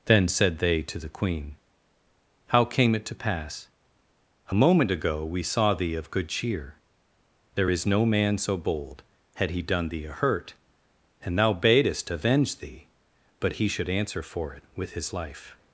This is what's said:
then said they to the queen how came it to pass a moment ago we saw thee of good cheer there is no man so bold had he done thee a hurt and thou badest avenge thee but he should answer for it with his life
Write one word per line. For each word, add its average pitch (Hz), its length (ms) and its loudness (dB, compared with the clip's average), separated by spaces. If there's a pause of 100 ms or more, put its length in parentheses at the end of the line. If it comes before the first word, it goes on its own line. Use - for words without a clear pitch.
then 101 220 6
said 87 320 2
they 85 240 2
to - 160 -10
the 76 100 -10
queen 76 480 -4 (880)
how 120 180 4
came 120 300 2
it 107 100 -6
to - 100 -10
pass 82 540 -6 (760)
a - 80 -4
moment 131 380 4
ago 78 340 -2
we 85 180 -4
saw 107 300 0
thee 87 220 -2
of 80 160 -6
good 87 180 -2
cheer 87 500 -6 (760)
there 92 160 2
is 90 160 0
no 104 200 2
man 104 320 2
so 98 200 -2
bold 78 460 -4 (320)
had 90 160 -2
he 90 100 -2
done 85 280 -2
thee 78 160 -8
a 76 60 -12
hurt 104 440 -2 (680)
and 90 180 -2
thou 110 140 4
badest 113 580 4
avenge 120 480 0
thee - 300 -14 (500)
but 95 140 0
he 107 140 0
should 90 220 -2
answer 95 320 -4
for 78 320 -8
it 69 100 -18 (120)
with 92 180 -6
his - 200 -8
life 80 420 -10 (180)